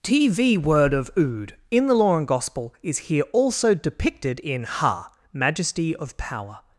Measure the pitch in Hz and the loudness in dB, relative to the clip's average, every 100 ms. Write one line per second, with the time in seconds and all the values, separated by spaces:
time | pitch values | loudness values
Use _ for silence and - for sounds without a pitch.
0 | - 277 285 185 254 202 151 151 143 139 | 0 2 2 2 2 2 2 4 4 2
1 | 127 - 143 110 101 - _ 233 269 233 | -2 0 0 -2 -10 -14 _ 0 2 4
2 | 208 165 139 127 - - 117 _ 156 143 | 4 2 0 -2 -2 -8 -10 _ -8 -8
3 | - 151 143 240 269 - 226 185 156 - | -2 -2 2 2 2 2 2 2 0 -2
4 | 285 - 135 123 156 131 117 - 143 92 | -4 -2 -6 -6 -6 -6 -6 -2 0 -2
5 | - _ _ 135 131 160 170 - 165 - | -10 _ _ -2 0 0 -4 -2 -4 -4
6 | 143 - - 120 101 104 _ | -8 -10 -10 -8 -10 -16 _